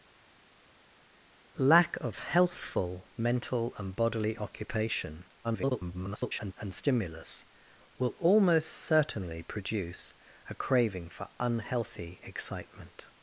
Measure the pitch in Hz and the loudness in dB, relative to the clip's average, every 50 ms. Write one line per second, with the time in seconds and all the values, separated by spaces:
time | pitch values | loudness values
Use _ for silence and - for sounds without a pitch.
0 | _ - - - - - - - - - - - - - - - - - - - | _ -20 -20 -20 -20 -20 -20 -20 -20 -20 -20 -20 -20 -20 -20 -20 -20 -20 -20 -20
1 | - - - - - - - - - - - - 131 135 156 170 170 - - - | -20 -20 -20 -20 -20 -20 -20 -20 -20 -14 -2 2 6 8 8 8 6 4 -2 -4
2 | - 117 104 - - - - 175 180 175 - - - - - 107 92 87 92 90 | -4 -4 -4 -6 -8 2 6 6 6 6 2 -8 -12 -2 0 0 0 0 -4 -8
3 | - - - - 113 120 123 123 - - 131 120 117 120 - - 101 95 95 - | -10 -12 -6 0 0 2 2 0 0 0 0 0 0 -2 -4 -4 -6 -6 0 0
4 | 117 113 113 113 107 107 110 - 107 - - - 107 - - 110 107 113 - - | 0 2 2 0 0 0 0 -2 -6 -8 -6 -10 -8 -2 0 0 0 0 -2 -4
5 | - 80 78 82 - - - - - 117 113 98 92 139 131 - 92 87 95 92 | -6 -8 -8 -10 -14 -18 -20 -8 -4 -4 -2 0 0 0 0 -2 -4 -6 -4 -4
6 | 92 98 98 - - 110 - - - 98 - - - 98 92 - - 143 127 120 | -4 -4 -4 -4 -4 -6 -4 -6 -6 -6 -6 -6 -6 -4 -4 0 2 2 2 2
7 | 98 85 80 80 80 - - - - - - - - - - - - - _ - | 0 -2 -6 -10 -10 -10 -10 -12 -12 -18 -20 -20 -20 -20 -20 -20 -20 -20 _ -2
8 | 127 120 - - 170 170 202 214 202 180 170 160 151 - - - - - 160 156 | -2 -2 -2 2 4 4 6 6 6 6 6 4 4 2 0 0 2 4 4 4
9 | 147 - - 110 92 85 82 82 82 - - 107 95 - 113 104 90 85 87 - | 4 2 -2 -4 -4 -4 -4 -6 -8 -6 -6 -6 -4 -2 -2 0 -2 -2 -4 -6
10 | - - - - - - - - - - - - - - 131 127 120 107 95 92 | -8 -8 -10 -16 -20 -20 -20 -20 -12 -12 -8 -6 0 2 4 4 4 2 0 -4
11 | 85 85 - - 98 - - - 123 120 120 113 101 - 127 120 110 - - - | -8 -8 -10 -10 -10 -10 -4 -2 0 0 0 0 -2 -2 -2 -2 -2 -4 -6 -8
12 | 87 85 87 - - - - - - - 104 90 90 - - 101 85 82 - - | -8 -8 -10 -12 -14 -12 -6 -4 -4 -2 -2 -6 -8 -10 -14 -16 -16 -14 -16 -20
13 | - - - - | -20 -20 -20 -20